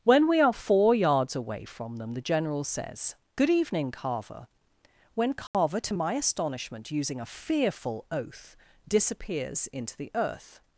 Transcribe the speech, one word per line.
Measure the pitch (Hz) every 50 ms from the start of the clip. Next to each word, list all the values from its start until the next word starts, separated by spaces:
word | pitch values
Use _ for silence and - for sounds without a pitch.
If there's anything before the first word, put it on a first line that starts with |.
| _
When | 233 247 285 311
we | 320 330 320
are | 302 254 214
four | - - - 208 190 202 220 240
yards | 226 185 156 143 135 127 - -
away | 135 117 113 107 98 -
from | - - - 117 113 117 113
them | 110 113 117
the | 127 123
General | - 165 156 160 156 147 143
says," | 147 - - 139 - - 107 - - - - _ _ _ _
Good | - 277 294
evening, | 349 339 330 - 196 165 143 127
Carver," | - - - 131 123 113 104 - - 110 120 _ _ _ _ _ _ _ _ _ _ _ _ _ _
when | 226 226 262 277
Carver, | - - - - 202 170 151 165 220
to | - -
my | 214 175 160 165 208
astonishment, | 285 277 - - - 170 151 131 123 - - 123 110 113 -
using | 151 147 143 - 139 127
a | 117
fearful | - - - - - 320 302 262 202 - - - 131 113 107 - _
oath, | - 147 117 - - - - - - _ _ _ _ _ _ -
disappears | 208 214 208 - 208 _ - - 185 147 127 135 - - - -
into | - 135 117 110 -
the | - 147 117 -
earth. | 226 214 139 - - - - - - _ _ _